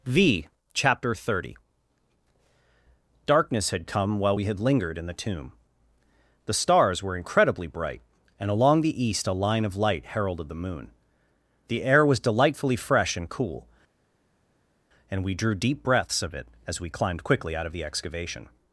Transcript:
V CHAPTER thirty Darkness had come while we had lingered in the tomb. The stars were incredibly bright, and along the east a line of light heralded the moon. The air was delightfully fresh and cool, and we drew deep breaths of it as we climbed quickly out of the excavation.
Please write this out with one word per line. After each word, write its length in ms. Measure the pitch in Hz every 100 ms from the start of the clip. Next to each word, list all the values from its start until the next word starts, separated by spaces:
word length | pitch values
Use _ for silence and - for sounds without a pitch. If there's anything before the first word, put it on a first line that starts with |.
| -
V 400 | 139 190 90 - _ _
CHAPTER 400 | - 135 123 123
thirty 420 | 110 - 95 76 53 _ _ _ _ _ _ _ _ _ _ _ _ _ _ _ _ -
Darkness 420 | 147 160 113 -
had 160 | 92
come 320 | 82 104 98 104
while 180 | 101
we 120 | 101
had 160 | 101 98
lingered 360 | 120 139 87 80
in 100 | 85
the 60 |
tomb. 380 | 87 - 87 65 _ _ _ _ _ _ _ _ _
The 80 | -
stars 500 | 107 - 180 113 87
were 140 | 95 90
incredibly 500 | 87 - 196 110 82
bright, 340 | 82 78 62 _ _ _ _
and 100 | 101
along 340 | 104 131 160
the 200 | 156 120
east 240 | 120 95 -
a 60 |
line 320 | 92 101 113
of 100 | 107
light 300 | 95 107 85
heralded 420 | - 107 98 85 76
the 80 |
moon. 360 | 82 92 80 55 _ _ _ _ _ _ _ -
The 160 | 120
air 220 | 120 143
was 160 | 147 131
delightfully 560 | 123 107 147 143 139 120
fresh 400 | - 131 92 -
and 120 | 85
cool, 380 | - 110 65 - _ _ _ _ _ _ _ _ _ _ _ _ _ _
and 160 | 98 92
we 80 |
drew 220 | 92 113 98
deep 280 | 113 143
breaths 380 | 127 123 90 -
of 120 | 90
it 140 | 71 - _ -
as 140 | 85
we 80 | 87
climbed 340 | - 101 82
quickly 320 | - 139 82
out 120 | 80 82
of 80 |
the 100 | 85
excavation. 640 | 76 - 85 82 85 60 58 _ _